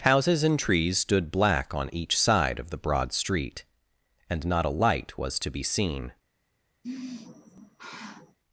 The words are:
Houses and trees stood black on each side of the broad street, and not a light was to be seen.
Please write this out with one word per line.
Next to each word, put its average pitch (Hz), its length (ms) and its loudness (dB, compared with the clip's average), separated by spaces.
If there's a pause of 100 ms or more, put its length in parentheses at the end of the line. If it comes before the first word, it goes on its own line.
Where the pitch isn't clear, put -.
Houses 139 420 4
and 156 140 4
trees 87 400 2
stood 90 340 2
black 92 440 2
on 69 180 -2
each 85 260 -2
side 76 380 4
of 60 140 -10
the 76 60 -6
broad 67 360 0
street, - 520 -4 (640)
and 80 160 -2
not 85 200 2
a 76 40 0
light 80 500 0
was 67 220 -4
to - 100 -6
be 69 120 -6
seen. 69 520 -4 (2500)